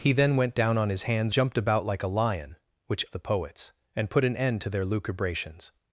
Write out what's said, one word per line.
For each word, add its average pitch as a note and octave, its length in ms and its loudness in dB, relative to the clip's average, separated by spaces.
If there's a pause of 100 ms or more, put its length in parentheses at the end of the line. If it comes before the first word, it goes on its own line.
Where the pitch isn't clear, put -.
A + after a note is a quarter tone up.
He C#3 120 4
then C#3+ 220 4
went B2+ 200 2
down A2+ 240 2
on G#2+ 100 2
his F#2+ 140 0
hands A2+ 320 0
jumped C3 260 2
about G#2+ 280 2
like G#2 180 -2
a G2 60 -2
lion, F#2+ 480 -2 (320)
which - 240 -2
the F2+ 60 -8
poets, - 540 -4 (220)
and G#2+ 140 -2
put C#3 160 2
an B2 100 0
end A#2+ 280 -2
to G2+ 80 -4
their F#2+ 160 -2
lucubrations. F#2 880 -4 (200)